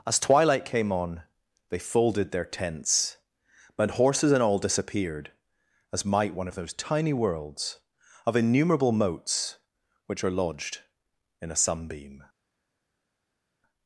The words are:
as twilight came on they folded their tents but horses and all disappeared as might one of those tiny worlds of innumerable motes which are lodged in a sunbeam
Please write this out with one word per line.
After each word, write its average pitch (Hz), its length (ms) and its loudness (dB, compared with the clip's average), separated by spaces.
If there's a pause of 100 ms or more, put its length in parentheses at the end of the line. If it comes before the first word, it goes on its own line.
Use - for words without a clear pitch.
as 113 140 0
twilight 143 460 4
came 110 260 0
on 85 300 -2 (480)
they 90 100 -4
folded 107 520 2
their 87 140 -4
tents - 720 -4 (600)
but 107 140 2
horses 139 400 4
and 135 100 6
all 104 160 2
disappeared 90 720 -2 (640)
as 92 100 -4
might 101 300 0
one 92 140 -6
of 90 100 -10
those 85 180 -10
tiny 156 400 -2
worlds 82 680 -4 (460)
of 113 120 2
innumerable 135 540 4
motes - 680 -2 (500)
which 98 160 -4
are 95 80 0
lodged 85 500 -4 (600)
in 82 100 -8
a 80 40 -8
sunbeam 78 680 -4 (1600)